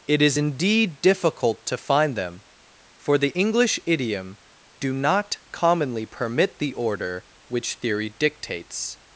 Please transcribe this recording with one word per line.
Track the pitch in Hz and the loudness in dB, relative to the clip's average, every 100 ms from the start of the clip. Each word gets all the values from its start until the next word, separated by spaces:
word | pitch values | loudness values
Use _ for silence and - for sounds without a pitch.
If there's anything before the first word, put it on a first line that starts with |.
| - | 2
It | 147 | 4
is | 147 135 | 4 4
indeed | 147 131 185 220 220 147 | 0 0 2 2 2 2
difficult | 180 190 170 - 120 110 - | 2 4 0 2 0 0 -6
to | 127 | -8
find | - 143 151 110 | 0 2 2 -2
them; | 90 90 _ _ _ _ _ _ | -6 -8 _ _ _ _ _ _
for | - 143 | 0 2
the | 139 | 2
English | 175 208 226 240 - - | 0 0 2 0 0 -2
idiom | 160 120 98 95 101 - _ _ _ | -2 0 -4 -6 -16 -20 _ _ _
do | 135 | -4
not | 135 143 190 202 - _ | 0 0 0 -2 -12 _
commonly | - 170 170 139 113 | 0 2 2 0 -4
permit | 110 - 117 123 180 - | -8 -6 -4 0 0 0
the | 151 | -6
order | 120 117 98 92 90 - - _ | -2 -4 -2 -4 -6 -12 -20 _
which | 120 117 | -4 -4
theory | - 120 104 107 | -6 -4 -2 -4
dictates. | - 151 - - 87 - - - - - | -2 -2 -2 -10 -10 -8 -10 -10 -12 -20